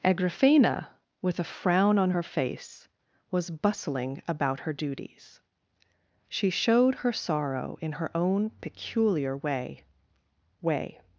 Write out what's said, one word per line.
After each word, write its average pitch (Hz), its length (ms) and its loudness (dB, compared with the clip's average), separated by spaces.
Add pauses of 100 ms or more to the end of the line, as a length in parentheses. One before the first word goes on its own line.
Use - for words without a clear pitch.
Agrafena, 185 840 4 (340)
with 180 180 0
a 175 40 -2
frown 196 560 2
on 185 120 2
her 175 140 0
face, - 640 -6 (440)
was 180 180 -2
bustling 139 800 -2
about 139 320 -2
her 160 100 -4
duties. - 680 -10 (880)
She - 200 0
showed 247 460 2
her 240 160 -2
sorrow 143 720 -4
in 156 120 -4
her 156 220 -6
own 190 360 0 (100)
peculiar 160 760 -2
way 139 480 -4 (800)
way. - 380 -2 (180)